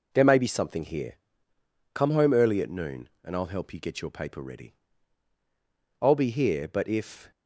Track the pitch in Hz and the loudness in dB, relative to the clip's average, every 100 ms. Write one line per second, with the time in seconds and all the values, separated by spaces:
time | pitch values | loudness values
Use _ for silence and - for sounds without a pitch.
0 | _ 127 139 135 123 - 90 85 73 80 | _ 4 6 6 2 -4 -4 -6 -6 -8
1 | 60 _ _ _ _ _ _ _ _ - | -8 _ _ _ _ _ _ _ _ -2
2 | 143 151 147 120 117 101 64 90 78 64 | 0 4 4 6 4 2 -2 -6 -8 -10
3 | 60 _ - 90 90 95 82 85 85 - | -16 _ -6 -6 -4 -6 -8 -8 -8 -8
4 | 78 - 76 - 65 60 58 _ _ _ | -10 -8 -10 -10 -12 -14 -18 _ _ _
5 | _ _ _ _ _ _ _ _ _ _ | _ _ _ _ _ _ _ _ _ _
6 | 127 147 127 117 123 76 76 101 95 110 | 2 4 0 0 0 -2 -4 -4 -2 -4
7 | - - - _ | -6 -18 -20 _